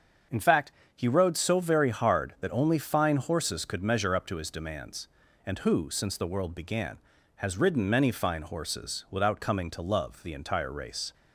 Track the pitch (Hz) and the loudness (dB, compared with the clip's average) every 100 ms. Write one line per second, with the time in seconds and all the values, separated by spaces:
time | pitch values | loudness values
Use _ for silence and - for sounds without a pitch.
0 | _ _ _ 117 - 156 - _ _ - | _ _ _ 2 4 4 2 _ _ -2
1 | 120 147 185 160 - 180 165 156 139 110 | 2 4 4 2 2 2 4 4 4 4
2 | 113 87 69 - 92 117 156 160 - 151 | 4 4 0 -6 -4 0 2 2 2 2
3 | 151 143 123 165 - 82 - 92 101 117 | 4 2 2 -2 0 -4 -6 -4 0 0
4 | 101 92 - 82 78 80 78 76 60 - | 2 0 -2 -8 -6 -8 -8 -10 -10 -14
5 | - _ _ _ - 95 220 156 71 - | -14 _ _ _ -8 -2 2 2 0 -4
6 | 101 - 87 95 90 85 87 110 82 52 | -4 -4 -4 -4 -6 -8 -6 -4 -4 -8
7 | _ _ _ - 101 90 185 147 98 120 | _ _ _ -6 -4 2 2 2 2 2
8 | 139 - 92 80 78 85 76 - 57 - | 2 2 -2 -2 -6 -8 -6 -8 -8 -12
9 | - 95 104 101 - 101 85 82 87 104 | -8 0 0 0 -2 -2 -2 -6 0 0
10 | 64 - 87 69 71 92 67 71 65 - | -2 -10 -10 -10 -2 -2 -2 -6 -8 -8
11 | - _ _ | -10 _ _